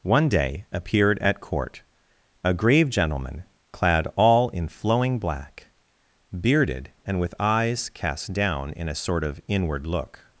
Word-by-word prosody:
One 150 Hz, +2 st, +4 dB
day 80 Hz, -, 0 dB
appeared 100 Hz, +3 st, +2 dB
at -, -, +1 dB
court -, -, -6 dB, 0.6 s
a 90 Hz, 0 st, +2 dB
grave 135 Hz, -, +5 dB
gentleman 75 Hz, -, -2 dB, 0.3 s
clad 85 Hz, -2 st, +2 dB
all 115 Hz, +4 st, +6 dB
in 85 Hz, -6 st, -5 dB
flowing 120 Hz, +7 st, 0 dB
black, 75 Hz, -9 st, -7 dB, 0.7 s
bearded, 115 Hz, -, +1 dB, 0.2 s
and 95 Hz, -2 st, -2 dB
with 85 Hz, 0 st, -3 dB
eyes 115 Hz, +3 st, +1 dB
cast -, -, -5 dB
down 80 Hz, -8 st, -1 dB
in 85 Hz, -1 st, -7 dB
a 75 Hz, -, -6 dB
sort 85 Hz, 0 st, -2 dB
of 75 Hz, -2 st, -5 dB
inward 85 Hz, -8 st, -2 dB
look. 85 Hz, +2 st, -6 dB
90 Hz, 145 wpm, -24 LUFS, 80-115 Hz, 0.7 s, all